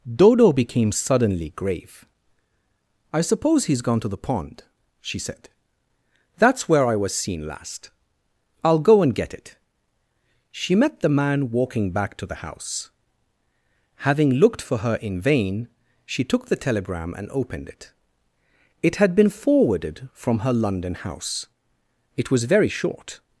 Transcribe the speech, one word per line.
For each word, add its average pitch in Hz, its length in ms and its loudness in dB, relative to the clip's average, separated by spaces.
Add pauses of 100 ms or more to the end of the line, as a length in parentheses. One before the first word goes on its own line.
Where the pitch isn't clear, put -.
Dodo 202 440 6
became 123 400 2
suddenly 98 600 0
grave. - 540 -8 (1080)
"I 156 80 0
suppose 285 440 0
he's 123 180 -2
gone 117 160 0
to - 80 -6
the 95 100 -6
pond," - 460 -6 (360)
she - 200 -10
said; - 300 -12 (880)
"that's - 300 2
where 143 200 4
I 117 80 2
was 98 180 -2
seen 80 320 -6
last. - 460 -14 (720)
I'll 165 160 4
go 202 240 6
and 131 100 2
get 87 180 -6
it." - 260 -20 (920)
She - 240 -4
met 262 280 2
the 147 140 2
man 143 360 0
walking 117 400 -2
back 98 260 -4
to - 80 -10
the 87 160 -12
house, - 480 -12 (1080)
having 143 340 2
looked 139 300 2
for 123 180 -4
her 113 160 -2
in 95 260 -6
vain. 110 480 -2 (340)
She - 200 -6
took 247 240 -2
the - 140 -2
telegram 92 520 -4
and - 160 -12
opened 120 400 -8
it. - 220 -20 (880)
It 165 140 0
had 202 180 2
been 208 160 4
forwarded 127 840 0
from 117 260 -2
her 127 140 0
London 95 420 -2
house. - 500 -10 (720)
It - 140 -4
was 120 140 0
very 165 240 2
short. - 520 -8 (180)